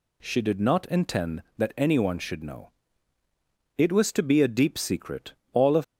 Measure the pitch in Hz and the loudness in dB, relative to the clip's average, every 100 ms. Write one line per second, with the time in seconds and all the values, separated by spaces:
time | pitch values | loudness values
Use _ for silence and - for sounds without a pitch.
0 | _ _ - 123 107 98 107 175 - 175 | _ _ -4 -2 -2 0 2 0 0 -4
1 | 175 104 82 80 - - 110 - 147 147 | -2 -4 -4 -8 -12 -4 -4 -2 0 2
2 | 98 87 - 82 76 62 - _ _ _ | 0 -4 -8 -10 -10 -14 -18 _ _ _
3 | _ _ _ _ _ _ _ - 165 196 | _ _ _ _ _ _ _ 0 2 2
4 | 214 - 143 147 131 110 151 - - 87 | 2 -2 2 4 4 2 0 0 -6 -6
5 | - 69 - _ _ 120 135 160 147 | -6 -10 -12 _ _ 2 4 2 0